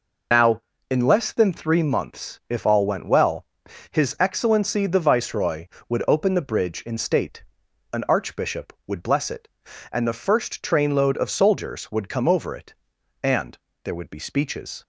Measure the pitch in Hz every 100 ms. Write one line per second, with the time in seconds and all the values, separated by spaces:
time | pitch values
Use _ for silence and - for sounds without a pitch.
0 | _ _ _ 120 117 113 _ _ _ 127
1 | 123 214 - - 208 175 156 165 156 110
2 | 69 - - - _ 120 110 107 98 95
3 | 90 139 113 80 _ _ - - - 160
4 | 135 - 190 - 233 214 196 208 196 180
5 | 156 123 - 110 90 80 87 - _ 117
6 | - 147 196 185 143 110 92 - - 113
7 | - 147 87 - - _ _ _ _ 117
8 | - 180 - - 90 - - - - 95
9 | 110 143 - - _ _ - - - -
10 | 117 110 - 226 - - - 156 147 139
11 | 139 131 120 - 202 175 76 62 - 110
12 | 98 131 135 180 85 64 - _ _ _
13 | _ _ 135 123 64 - _ _ - 87
14 | 82 78 - 135 147 - 57 -